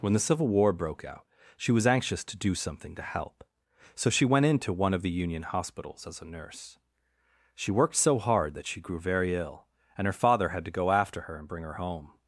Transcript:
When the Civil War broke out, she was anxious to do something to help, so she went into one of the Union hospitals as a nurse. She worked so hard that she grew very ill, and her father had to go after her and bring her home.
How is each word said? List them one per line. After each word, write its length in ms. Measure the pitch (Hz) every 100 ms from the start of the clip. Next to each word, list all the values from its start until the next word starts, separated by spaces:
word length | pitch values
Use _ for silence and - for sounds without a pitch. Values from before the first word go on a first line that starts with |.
When 120 | 101
the 60 | 110
Civil 280 | - 156 143
War 260 | 101 104
broke 320 | 87 82 73
out, 220 | - 69 _ _ -
she 160 | _ -
was 140 | 117
anxious 380 | 117 131 - 90
to 120 | - 101
do 180 | 101
something 400 | 90 - 71 82
to 80 | 80
help, 400 | - 87 76 _ - _ _ _ -
so 160 | - -
she 160 | -
went 220 | 131 139 147
into 260 | 147 -
one 220 | 90 95
of 80 | 92
the 80 | 92
Union 320 | 87 87 82
hospitals 640 | 80 90 85 - 73 - 85
as 160 | 82
a 80 | 80
nurse. 480 | 82 78 - - - _ _ _ _ _ _ _
She 160 | - -
worked 260 | 101 160 -
so 220 | 160 131
hard 360 | 104 107 76
that 120 | 73 -
she 140 | -
grew 180 | - 87
very 380 | 90 92 90 90
ill, 300 | 78 - _ _ _ -
and 80 | 98
her 80 |
father 340 | - 120 117 87
had 160 | 90
to 60 | 82
go 200 | 90 90
after 320 | 98 101 -
her 140 | - 78
and 140 | 76
bring 160 | 85
her 100 | 80
home. 380 | 78 90 85 73 _